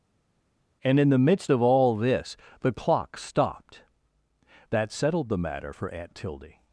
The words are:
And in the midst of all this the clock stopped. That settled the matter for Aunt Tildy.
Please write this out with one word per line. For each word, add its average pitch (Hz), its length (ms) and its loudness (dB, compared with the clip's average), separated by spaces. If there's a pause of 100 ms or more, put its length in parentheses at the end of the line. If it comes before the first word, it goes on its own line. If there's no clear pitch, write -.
(800)
And 131 160 2
in 143 120 4
the 135 80 4
midst 151 340 2
of 127 120 4
all 123 340 4
this 113 420 -2 (240)
the 131 100 0
clock 123 460 -2
stopped. - 680 -6 (880)
That 110 220 -2
settled 151 360 -2
the 107 100 0
matter 71 340 -6
for 92 220 -10
Aunt 85 220 -14
Tildy. 71 460 -14 (120)